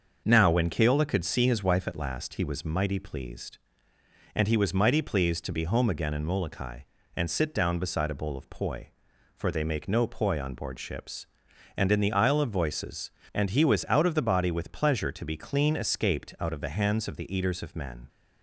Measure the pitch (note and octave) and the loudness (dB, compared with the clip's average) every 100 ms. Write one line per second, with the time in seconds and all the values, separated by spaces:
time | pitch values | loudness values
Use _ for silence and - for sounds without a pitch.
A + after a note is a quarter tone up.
0 | _ _ - A#2 F#2 E2+ E2 - A#2 C#3+ | _ _ 4 6 8 6 2 4 4 4
1 | D3+ F#2 - - B2 A2+ F#2+ F2+ - E2 | 2 0 0 2 2 2 2 2 0 -4
2 | C#2 B1+ - - D#2 C#2+ D#2+ E2+ G2 G2 | -4 -4 -8 -4 -4 -2 -2 -2 0 -2
3 | - C#2+ B1 A1+ - - _ _ _ _ | -4 -8 -8 -10 -14 -18 _ _ _ _
4 | _ _ - - G#2 A2 G2 F#2+ G#2+ D3 | _ _ -8 -2 2 4 4 4 4 2
5 | D3+ G2+ F2 E2 - D#2+ D#2+ A#2+ A#2+ D#2 | 0 2 2 0 -4 -4 0 2 2 0
6 | D#2 D2+ D2+ F#2+ D#2+ - B1+ A#1+ - _ | -2 -2 -2 -2 -4 -6 -10 -10 -16 _
7 | _ - F2 - D#3 - F2 F2 F2+ - | _ -4 -2 0 -2 0 0 0 -2 -2
8 | D2+ D2 D#2 C2+ - - F#2+ B1 A1+ _ | -2 -2 -4 -6 -10 -6 -6 -6 -10 _
9 | _ _ _ _ F#2+ D#2+ D#2 D#2 - A2 | _ _ _ _ -2 0 0 -2 0 0
10 | A#2 - G#2 D#2 C2+ C2 C2 C2+ - C2+ | 0 0 -2 0 -4 -6 -8 -8 -8 -10
11 | - - - _ _ - - - F#2+ G#2 | -10 -14 -16 _ _ -20 -14 -2 2 2
12 | G#2 G2+ A#2 D3 C3+ F#2+ D#2+ - - - | 2 2 2 2 0 0 0 -2 -8 -10
13 | - _ - G#2+ G2 A2 D#3 G2+ - A#2+ | -12 _ -8 -2 0 2 4 2 2 2
14 | E3+ D#3 A2+ F#2 F2+ E2+ - - D3+ B2 | 2 0 2 2 2 -2 -6 -2 0 2
15 | C#2 - D2+ D#2 - C#3 D3+ D3 - - | -2 -4 -6 -6 -2 0 2 0 -2 0
16 | G#2 D2+ - - E2+ D2+ D2 D#2+ G#2 G#2+ | 0 0 -4 -6 -4 -4 -4 0 0 0
17 | - D#2 D#2+ F#2+ F#2 F2 - E2 C2+ A#1+ | -4 -8 -4 0 0 -2 -6 -6 -8 -8
18 | B1 _ _ _ | -16 _ _ _